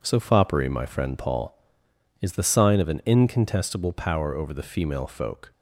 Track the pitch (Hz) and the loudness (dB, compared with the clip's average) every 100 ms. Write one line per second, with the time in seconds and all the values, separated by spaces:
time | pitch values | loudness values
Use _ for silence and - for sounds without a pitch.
0 | - 120 - 110 95 76 65 65 65 - | 0 -2 4 4 4 0 0 -4 -4 -4
1 | 65 65 - 62 - _ _ _ _ _ | -4 -4 -4 -4 -6 _ _ _ _ _
2 | _ _ 92 - 92 - 104 101 80 76 | _ _ -6 -2 0 4 6 4 2 -2
3 | - 120 123 - 110 98 - 95 87 - | 2 4 4 2 0 -2 -4 -4 -6 -4
4 | 95 80 76 69 73 71 - - 78 67 | -4 -2 -2 -4 -6 -8 -6 -4 -2 -4
5 | 65 - 58 - - _ | -6 -6 -8 -8 -16 _